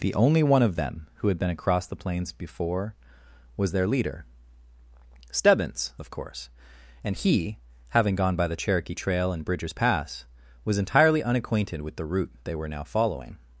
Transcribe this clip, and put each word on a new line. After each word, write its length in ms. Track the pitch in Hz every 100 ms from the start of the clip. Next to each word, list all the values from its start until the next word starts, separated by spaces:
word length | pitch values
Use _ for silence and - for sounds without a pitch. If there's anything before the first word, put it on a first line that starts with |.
The 120 | 101
only 300 | 85 127 160
one 200 | 147 135
of 120 | 117
them 320 | 82 71 78 -
who 140 | - 104
had 100 | 87
been 100 | 90
across 380 | 85 - 90 -
the 80 |
plains 360 | - 95 90 90
before 640 | - 85 - 85 90 107 - - - - - -
was 160 | - 98
their 160 | 92 92
leader 380 | 135 82 - - - - - - - - - - - -
Stebbins, 640 | - 202 175 82 - - -
of 120 | 78
course 400 | - - - - - - - - -
and 120 | -
he, 420 | - 196 120 85 107 - - -
having 260 | 117 104
gone 200 | 95 92
by 120 | 85 85
the 80 |
Cherokee 400 | 82 - 95 -
trail 360 | - - 90 92
and 140 | 85
Bridger's 280 | 78 90 85
Pass, 520 | - 120 90 - - - - - -
was 140 | 110 101
entirely 460 | 98 135 160 156
unacquainted 580 | 120 123 120 107 101 76
with 140 | 76
the 100 | 76
route 260 | 78 92 - -
they 120 | -
were 120 | 80 78
now 160 | 76
following. 540 | 73 110 113 71 60 87 - -